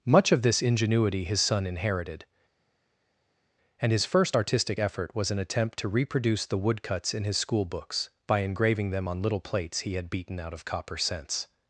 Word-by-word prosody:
Much 190 +10 +7
of - - +6
this 120 -3 +4
ingenuity 115 -5 +2
his 100 +2 0
son 100 0 +3
inherited, 90 0 -4 1.6
and 120 -2 +2
his 110 -2 +3
first 185 -1 +3
artistic 115 -1 +1
effort 95 -5 -3
was 105 -2 0
an 100 - -2
attempt 110 +4 -2
to - - -2
reproduce 115 -2 +1
the 100 - -2
woodcuts 100 -3 -1
in 110 - -4
his 100 -1 0
school 110 0 +1
books 85 - -4 0.2
by 105 - +3
engraving 100 +2 +1
them 95 -1 -3
on 90 +1 -4
little 105 -2 0
plates 85 -6 -3
he 100 - -5
had 90 -2 -6
beaten 90 -1 -6
out 85 -1 -9
of 80 -1 -12
copper - - -6
cents. - - -1
105 Hz, 185 wpm, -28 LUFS, 95-115 Hz, 1.6 s, Much